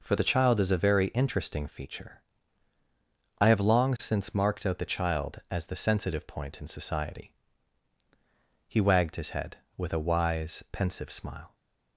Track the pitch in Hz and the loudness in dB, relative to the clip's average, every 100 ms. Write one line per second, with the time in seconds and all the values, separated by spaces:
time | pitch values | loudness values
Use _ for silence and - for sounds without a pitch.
0 | - 101 - 131 127 110 92 90 101 101 | -2 0 2 4 4 4 2 4 4 4
1 | 95 120 131 92 - 78 73 - 69 - | 4 2 0 0 -2 -4 -6 -8 -12 -12
2 | - - _ _ _ _ _ _ _ _ | -16 -20 _ _ _ _ _ _ _ _
3 | _ _ _ _ 107 107 101 117 131 127 | _ _ _ _ 4 6 4 4 2 -2
4 | - 107 - 98 101 - 98 90 85 - | -2 -2 0 0 0 0 -4 -2 -4 -2
5 | 90 78 71 - _ 90 - 92 - 107 | 0 0 -2 -10 _ -6 -6 -4 0 0
6 | 95 78 - - 69 - 73 - - 78 | 0 -4 -6 -10 -8 -10 -10 -8 -4 -4
7 | 73 - - _ _ _ _ _ _ _ | -4 -10 -18 _ _ _ _ _ _ _
8 | _ _ _ _ _ _ _ 113 98 92 | _ _ _ _ _ _ _ 2 4 4
9 | 85 - - 73 - - _ - 85 82 | 2 -4 -6 -6 -8 -12 _ -8 -4 -2
10 | 80 85 85 82 80 - - - 92 - | 0 2 2 -2 -4 -8 -10 -4 -2 -2
11 | - - 78 78 78 _ _ _ _ | -6 -6 -8 -12 -16 _ _ _ _